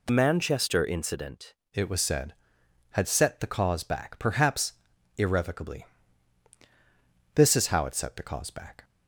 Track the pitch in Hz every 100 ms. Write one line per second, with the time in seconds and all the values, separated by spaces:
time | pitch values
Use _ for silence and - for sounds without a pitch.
0 | - 123 135 170 - 139 - 90 78 85
1 | - 73 71 65 - _ _ - 92 92
2 | - 73 71 - _ _ _ _ _ -
3 | 95 - 151 - - - 92 85 - -
4 | - - - 107 147 - - _ _ _
5 | _ - 98 92 85 - 73 69 - _
6 | _ _ _ _ _ _ - _ _ _
7 | _ _ _ - 147 139 - 85 69 -
8 | 65 - - 67 - - - - _ _